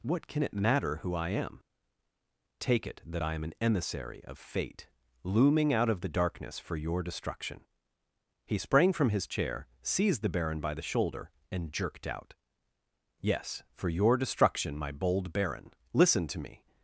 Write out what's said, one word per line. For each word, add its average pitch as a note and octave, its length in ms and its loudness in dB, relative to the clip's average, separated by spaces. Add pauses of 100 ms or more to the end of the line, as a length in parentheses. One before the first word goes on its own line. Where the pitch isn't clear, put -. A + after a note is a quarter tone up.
"What D3 220 -2
can - 160 -2
it C3+ 120 0
matter G2+ 440 2
who F2+ 160 -4
I E2 160 -2
am? A2 320 -4 (960)
Take A#2+ 280 0
it - 180 -12
that E2 180 -4
I D#2+ 120 -2
am D#2 100 -2
an E2 160 -4
emissary D#2+ 640 -2
of - 140 -14
fate, - 500 -6 (360)
looming C#3+ 500 4
out A2+ 160 4
of F#2+ 120 2
the F2+ 80 -4
darkness F2 480 -2
for - 200 -6
your E2 260 -2
destruction!" - 640 -8 (800)
He G#2+ 120 -2
sprang E3+ 360 4
from C3+ 160 4
his G#2 180 0
chair, B1+ 400 -4 (140)
seized F#3 400 0
the F#2 140 -2
baron D#2+ 260 0
by D2+ 120 -2
the D2+ 80 -6
shoulder D#2+ 500 -2 (200)
and E2+ 220 -4
jerked - 340 -4
out: G1+ 260 -8 (880)
"Yes, - 440 -2 (100)
for F2+ 160 -4
your G2+ 260 4
destruction, A#2+ 640 2
my C#2+ 160 -4
bold F2+ 400 -2
baron! E2+ 400 -4 (180)
Listen F#2+ 360 4
to F2 120 -6
me! A#1 240 -12 (200)